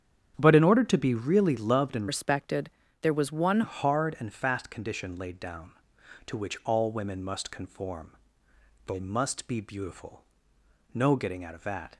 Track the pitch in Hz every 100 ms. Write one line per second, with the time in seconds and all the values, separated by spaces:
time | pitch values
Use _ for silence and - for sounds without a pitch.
0 | _ _ _ - 156 156 165 220 247 175
1 | 131 117 123 202 190 131 104 127 139 117
2 | 98 - - 139 - 147 147 _ _ _
3 | 160 151 143 156 175 208 220 - 143 147
4 | 160 - 110 - 131 127 - - 107 101
5 | 95 90 92 87 90 85 85 _ _ _
6 | - - - 113 101 - - 113 110 110
7 | 101 95 92 95 - - 92 - 95 85
8 | 78 _ _ _ _ _ _ _ - 95
9 | 95 110 135 - - 117 98 98 95 -
10 | - - _ _ _ _ _ _ _ 113
11 | 135 139 101 90 85 82 101 95 80